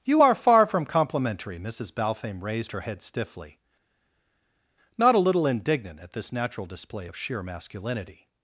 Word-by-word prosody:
"You 295 +3 +6
are 265 -4 +9
far 225 -2 +7
from 185 -7 -1
complimentary!" 130 - -1
Missus 115 -1 -7
Balfame 110 -2 -4
raised 110 +3 -5
her - - -7
head - - -9
stiffly, - - -8 1.4
not 245 +2 +7
a 205 - +6
little 180 -4 +3
indignant 120 - -1
at 90 0 -19
this 110 0 -6
natural 120 -5 -5
display 90 +1 -9
of 85 - -14
sheer 125 -7 -5
masculinity. 95 +4 -8
115 Hz, 155 wpm, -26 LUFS, 95-160 Hz, 1.4 s, are